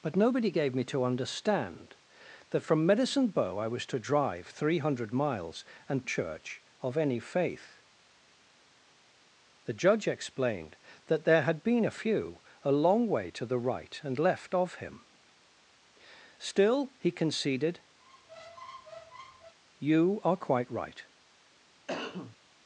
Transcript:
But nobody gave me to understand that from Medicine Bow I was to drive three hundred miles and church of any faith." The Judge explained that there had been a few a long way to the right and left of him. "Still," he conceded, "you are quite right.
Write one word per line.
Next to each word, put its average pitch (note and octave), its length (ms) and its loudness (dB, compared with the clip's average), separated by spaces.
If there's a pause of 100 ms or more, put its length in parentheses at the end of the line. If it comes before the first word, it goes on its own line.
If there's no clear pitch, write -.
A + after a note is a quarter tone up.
But D#3 140 -6
nobody A3+ 360 4
gave D3 260 0
me B2+ 100 0
to C3+ 180 -2
understand B2 920 -2 (540)
that D3 120 0
from D#3+ 240 4
Medicine A#3+ 420 4
Bow G2+ 300 0
I A2 80 -2
was A#2+ 200 -4
to C3+ 120 -4
drive A2 480 0
three D#3 320 -2
hundred A#2+ 340 -2
miles B2 520 -2 (220)
and C3 180 -2
church - 640 -6 (160)
of B2+ 160 -4
any C#3+ 240 2
faith." - 600 -4 (1800)
The B2 80 -4
Judge G3 340 2
explained A2+ 680 -4 (300)
that D#3+ 180 0
there D#3+ 160 8
had D#3 220 0
been A3+ 220 2
a - 120 -2
few G#2 440 -2 (220)
a C#3+ 80 2
long F3+ 360 4
way A2 240 -2
to - 140 -6
the B2 140 0
right A#2 440 -4
and C3 140 -4
left E3 360 0
of F3+ 220 0
him. - 300 -12 (1300)
"Still," B3 580 2
he F3+ 140 0
conceded, D3+ 680 -2 (2000)
"you D#3+ 460 2
are F3+ 140 2
quite B2 340 0
right. E2 340 -8 (1600)